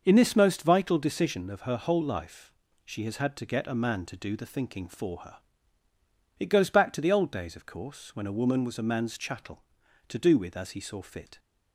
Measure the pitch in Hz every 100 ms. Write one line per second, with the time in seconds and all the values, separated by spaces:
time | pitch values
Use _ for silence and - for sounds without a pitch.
0 | - 214 247 214 196 - 165 185 185 170
1 | 147 - 160 - 90 101 127 120 - 170
2 | 147 95 78 - - _ _ _ - -
3 | 110 107 143 139 113 120 - 120 120 104
4 | 87 95 101 104 117 143 123 98 87 -
5 | 98 87 95 - _ _ _ _ _ _
6 | _ _ _ _ 185 202 185 202 196 -
7 | 165 202 165 101 85 82 - 85 120 -
8 | - 110 101 101 123 131 120 117 113 113
9 | 113 - - 127 - - _ _ _ _
10 | _ 117 175 143 90 92 92 101 - 101
11 | - - 76 - _ _ _